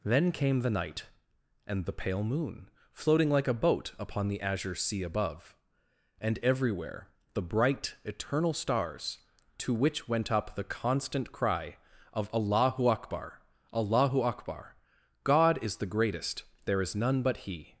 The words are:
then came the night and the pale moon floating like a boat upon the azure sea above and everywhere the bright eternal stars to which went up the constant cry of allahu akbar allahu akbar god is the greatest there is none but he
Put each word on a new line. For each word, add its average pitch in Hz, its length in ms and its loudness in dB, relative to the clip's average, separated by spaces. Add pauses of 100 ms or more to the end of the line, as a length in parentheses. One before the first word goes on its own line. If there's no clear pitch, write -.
then 143 280 2
came 135 300 0
the 120 100 0
night 87 340 -4 (600)
and 98 180 -4
the 85 80 -4
pale 95 300 -2
moon 110 460 -4 (220)
floating 156 380 4
like 143 180 4
a 127 60 2
boat - 440 0
upon 101 300 -2
the 101 140 -2
azure 95 340 -2
sea - 260 -2
above 85 540 -4 (640)
and 110 200 -2
everywhere 120 720 -2 (240)
the 104 80 0
bright 110 600 0
eternal 151 480 -2
stars 92 680 -4 (380)
to - 160 -2
which 135 360 0
went 117 200 0
up 107 260 0
the 101 80 -4
constant 131 680 -2
cry 85 460 -2 (360)
of 107 200 -2
allahu 113 540 4
akbar - 560 -2 (280)
allahu 120 500 4
akbar 110 540 -4 (480)
god 156 400 4
is 107 140 -4
the 95 160 -4
greatest 107 520 -2 (200)
there 98 160 2
is 90 140 -2
none 127 260 2
but 123 240 0
he 85 240 -8 (100)